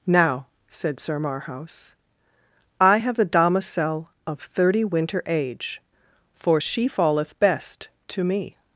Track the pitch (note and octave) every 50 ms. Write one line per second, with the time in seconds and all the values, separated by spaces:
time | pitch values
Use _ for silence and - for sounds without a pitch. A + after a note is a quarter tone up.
0 | _ F#3 F3 F3+ E3+ D#3 C3 C3 C#3 _ _ _ _ _ - - - D#3 C#3+ -
1 | - - D3+ D3 D#3 D3 C3+ C3+ - - B2+ C3 D#3 D#3+ - - - - _ _
2 | _ _ _ _ _ _ _ _ _ _ _ _ _ _ _ _ F#3 F#3+ G3+ A3+
3 | A3 B3 A#3 A#3 G#3+ E3 - E3+ E3 F3 F3+ F#3+ F#3+ - - F3+ D#3 D#3 D#3+ D#3
4 | E3 _ _ _ _ - D3+ - - - _ - F3+ F#3 G#3+ A3 A3 G3+ E3 E3
5 | D#3+ E3 - F3+ - E3+ E3+ D#3 C#3+ B2+ A#2 - - - - - _ _ _ _
6 | _ _ _ _ _ _ _ _ - F3 D#3+ D3+ - - - A#3+ A#3 C4 - -
7 | F3 D#3 D3+ D3+ D3+ - - _ G3+ G3 D#3 B2+ - - - _ - - _ _
8 | _ - - G3 F3+ F3+ F#3+ G#3 D#3 A2+ _ _ _ _ _